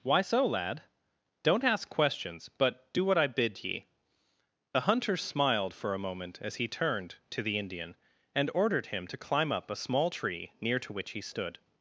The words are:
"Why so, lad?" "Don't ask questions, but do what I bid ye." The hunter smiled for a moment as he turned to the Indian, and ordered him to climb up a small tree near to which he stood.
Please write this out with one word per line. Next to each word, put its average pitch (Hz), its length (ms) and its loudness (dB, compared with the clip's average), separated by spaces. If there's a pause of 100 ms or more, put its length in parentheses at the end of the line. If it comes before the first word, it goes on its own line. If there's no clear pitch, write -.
"Why 143 180 6
so, 240 260 2
lad?" 101 380 0 (600)
"Don't 214 200 4
ask 226 260 0
questions, 92 600 0
but - 440 0
do 180 100 4
what 190 140 4
I 156 100 4
bid 117 360 0
ye." 95 240 -8 (840)
The 131 80 2
hunter 214 360 2
smiled 113 560 0
for 104 200 -4
a 98 60 -2
moment 92 420 -6
as 107 140 -6
he 117 120 -2
turned 113 480 -4 (160)
to - 100 -4
the 104 160 -2
Indian, 90 380 -6 (400)
and 143 180 2
ordered 185 340 2
him 90 200 -4
to - 100 -8
climb 151 340 0
up 98 180 -2
a 104 60 -2
small 143 360 0
tree 87 520 -6
near 120 180 0
to - 140 -8
which 98 180 -6
he 104 100 -8
stood. 87 380 -6 (220)